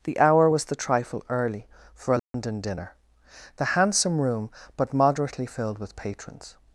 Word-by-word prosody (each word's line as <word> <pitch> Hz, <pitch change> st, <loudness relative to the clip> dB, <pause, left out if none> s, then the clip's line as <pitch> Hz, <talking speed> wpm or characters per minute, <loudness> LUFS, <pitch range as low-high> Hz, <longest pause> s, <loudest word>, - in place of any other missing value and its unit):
The 155 Hz, -, -5 dB
hour 160 Hz, +2 st, +8 dB
was 155 Hz, -1 st, +3 dB
the 145 Hz, -, -5 dB
trifle 125 Hz, -3 st, -2 dB
early 120 Hz, -3 st, -3 dB, 0.3 s
for 130 Hz, -, 0 dB
a -, -, +5 dB
London 120 Hz, -3 st, -6 dB
dinner, 90 Hz, -8 st, -8 dB, 0.6 s
the -, -, -2 dB
handsome 185 Hz, -3 st, +3 dB
room 115 Hz, -5 st, -2 dB, 0.3 s
but 135 Hz, -3 st, -2 dB
moderately 140 Hz, -1 st, +2 dB
filled 110 Hz, -3 st, -6 dB
with 100 Hz, -2 st, -12 dB
patrons. 100 Hz, -1 st, -12 dB
125 Hz, 160 wpm, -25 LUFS, 110-150 Hz, 0.6 s, hour